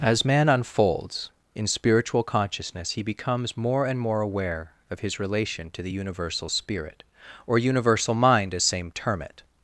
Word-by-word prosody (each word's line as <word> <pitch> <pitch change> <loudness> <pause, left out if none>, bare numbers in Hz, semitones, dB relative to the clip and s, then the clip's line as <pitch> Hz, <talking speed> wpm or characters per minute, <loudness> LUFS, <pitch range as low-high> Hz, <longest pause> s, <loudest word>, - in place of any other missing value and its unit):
As 115 +1 +4
man 145 +3 +5
unfolds 125 -4 +1 0.2
in 105 -1 -5
spiritual 115 +3 +3
consciousness 100 -5 -3
he 110 - -5
becomes 120 +2 -3
more 125 +4 0
and 130 -1 -2
more 110 -2 -1
aware 90 -6 -4 0.2
of - - -9
his 100 - -4
relation 100 -5 -3
to - - -10
the 95 - -6
Universal 95 -3 -5
Spirit, - - -4 0.4
or 115 - +3
Universal 120 -2 +3
Mind 115 -5 +5
as 90 - 0
same 90 -2 +2
term - - -3
it. - - -17
110 Hz, 160 wpm, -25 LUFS, 95-120 Hz, 0.4 s, man